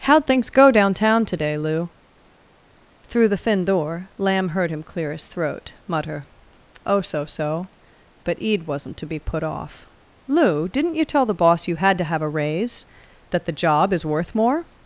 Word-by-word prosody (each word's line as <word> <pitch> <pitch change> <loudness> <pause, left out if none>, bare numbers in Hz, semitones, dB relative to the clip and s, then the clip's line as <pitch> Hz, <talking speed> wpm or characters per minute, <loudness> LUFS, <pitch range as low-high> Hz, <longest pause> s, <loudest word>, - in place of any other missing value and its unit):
How'd 295 +2 +6
things 260 -2 +2
go 270 +1 +8
downtown 220 +1 +4
today, 150 -6 -3
Lou?" 160 +3 -3 1.2
Through 230 -1 +4
the 205 -1 0
thin 195 -2 0
door, 175 -1 -2
Lamb 190 -1 +1
heard 175 0 -1
him 155 -1 -6
clear 160 -1 -6
his 150 0 -8
throat, 160 -4 -6
mutter, 155 -3 -5 0.6
"Oh, 200 0 +3
so 150 -5 -3
so." 155 +3 -3 0.6
But 170 - -3
Ede 210 -6 -1
wasn't 145 -2 -7
to - - -8
be 155 0 -7
put 160 +1 -6
off. 155 - -8 0.4
"Lou, 265 - +3
didn't 310 - -1
you 320 0 +1
tell 285 -3 +2
the 210 - 0
boss 170 0 +4
you 175 - -1
had 190 +2 +3
to - - +1
have 160 -2 -3
a 155 - -2
raise, 155 +10 -2 0.4
that 175 -1 -2
the 170 - -3
job 160 +4 +2
is 170 -3 0
worth 155 +2 -3
more?" 245 +9 +1
175 Hz, 180 wpm, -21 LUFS, 155-215 Hz, 1.2 s, go